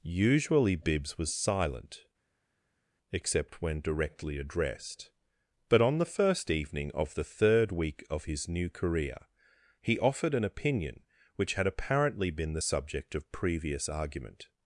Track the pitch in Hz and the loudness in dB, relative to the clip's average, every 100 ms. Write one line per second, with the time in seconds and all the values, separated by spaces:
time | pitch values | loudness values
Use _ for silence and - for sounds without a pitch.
0 | 82 87 107 147 - 151 113 87 82 78 | -4 2 6 4 4 4 4 2 2 0
1 | 71 - 80 - - 98 80 62 - - | -2 -6 -4 -2 -2 0 0 -2 -12 -20
2 | _ _ _ _ _ _ _ _ _ _ | _ _ _ _ _ _ _ _ _ _
3 | _ - - 80 78 - 82 78 80 78 | _ -6 0 -2 -2 -4 -4 -2 -2 0
4 | 73 - 76 71 69 85 71 55 - - | -2 -4 -8 -6 -4 0 -2 -2 -12 -16
5 | - _ _ _ _ _ _ 113 117 156 | -20 _ _ _ _ _ _ 6 6 4
6 | 170 - 196 180 - 80 73 73 71 73 | -2 2 2 2 0 -2 0 -4 -4 -2
7 | 78 - 73 - 107 113 113 85 80 - | -2 -2 -6 2 6 6 2 0 -2 -4
8 | - 78 - 76 - 87 90 - 90 82 | -8 -6 -4 -6 -4 -4 -4 -2 0 0
9 | 69 - - _ _ _ _ _ - 117 | -2 -8 -18 _ _ _ _ _ -2 2
10 | 127 135 165 135 104 - 147 127 73 - | 2 2 -2 0 -2 -2 -2 0 -2 -8
11 | _ _ _ - 98 - 95 - - 139 | _ _ _ -4 -2 0 -2 -2 -2 0
12 | 143 98 92 80 78 80 - 71 71 73 | 0 0 -2 -2 -4 -2 -2 -2 -2 -8
13 | - 76 - - 92 82 78 71 - 78 | -6 -8 -8 -4 -2 -2 -2 -4 -6 -6
14 | 76 71 57 50 - _ | -6 -6 -12 -16 -20 _